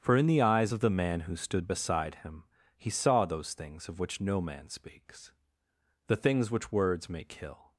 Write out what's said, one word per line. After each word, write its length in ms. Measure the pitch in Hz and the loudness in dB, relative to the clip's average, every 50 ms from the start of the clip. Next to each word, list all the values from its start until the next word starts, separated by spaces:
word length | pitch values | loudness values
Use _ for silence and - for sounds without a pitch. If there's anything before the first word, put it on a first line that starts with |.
For 160 | - - 123 | 4 4 4
in 80 | 131 147 | 6 6
the 160 | 160 160 151 | 4 4 6
eyes 320 | 120 110 110 113 113 104 | 6 6 6 4 2 2
of 80 | 120 107 | 0 2
the 100 | 120 113 | 2 2
man 320 | 95 92 87 87 85 85 | 2 2 0 0 0 -2
who 140 | 82 87 87 | -4 -6 -8
stood 320 | 82 - - - 92 87 | -8 -6 -2 -2 -2 0
beside 560 | 92 92 - - - 90 80 78 78 - - | -2 -4 -4 -2 -2 -2 -2 -2 -4 -8 -12
him 220 | - 85 78 82 - _ _ _ _ _ _ | -14 -14 -14 -14 -18 _ _ _ _ _ _
he 140 | _ - 113 | _ -8 -6
saw 340 | - - - 143 127 117 98 | -6 0 2 4 4 4 4
those 280 | 82 80 78 76 - | 2 -2 -6 -6 -10
things 340 | - - 80 73 82 85 - | -12 -12 -12 -14 -12 -14 -14
of 140 | - 85 90 | -14 -6 -6
which 180 | 90 - - - | -6 -6 -4 -4
no 220 | 101 98 98 95 | -2 -2 -2 -2
man 280 | 87 80 73 69 - - | -2 -4 -8 -12 -14 -16
speaks; 640 | - - _ - - - _ - - - - - _ _ _ _ _ _ _ _ _ _ _ _ _ _ _ - | -18 -16 _ -20 -20 -20 _ -20 -20 -20 -20 -20 _ _ _ _ _ _ _ _ _ _ _ _ _ _ _ -2
the 80 | 113 | -2
things 340 | 104 - 139 135 131 120 101 | 2 4 2 2 2 0 0
which 220 | 117 110 - - | -2 -4 -2 0
words 360 | 113 104 95 92 90 85 - - | 2 2 4 4 2 0 -4 -10
may 140 | 90 78 | -10 -10
kill. 480 | 76 _ - - - 73 71 - - _ _ | -10 _ -14 -12 -12 -14 -14 -16 -20 _ _